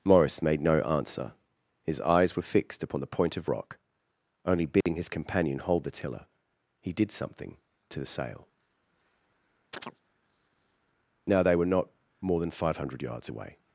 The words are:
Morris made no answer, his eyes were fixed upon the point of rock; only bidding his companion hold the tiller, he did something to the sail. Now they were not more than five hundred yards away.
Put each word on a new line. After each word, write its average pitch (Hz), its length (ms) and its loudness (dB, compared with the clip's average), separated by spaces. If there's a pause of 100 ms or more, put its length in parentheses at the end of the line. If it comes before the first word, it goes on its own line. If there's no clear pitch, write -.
Morris 87 380 6
made 78 200 2
no 80 200 4
answer, 65 520 -2 (500)
his 78 180 -4
eyes 87 340 4
were 85 60 -2
fixed - 400 0
upon - 200 -4
the 67 120 -10
point 85 240 0
of 80 140 -4
rock; 55 300 -6 (640)
only 90 200 2
bidding 82 300 2
his 82 140 -6
companion 78 500 -2
hold 87 240 0
the 69 80 -6
tiller, - 360 -10 (540)
he 90 120 -6
did 104 180 0
something - 460 -10 (320)
to - 100 -8
the 67 60 -6
sail. 58 420 -8 (2750)
Now 95 160 4
they 87 140 4
were 87 140 2
not 92 180 0 (320)
more 90 180 0
than 85 120 -2
five 82 260 -2
hundred 67 260 -8
yards 60 260 -10
away. 52 340 -14 (140)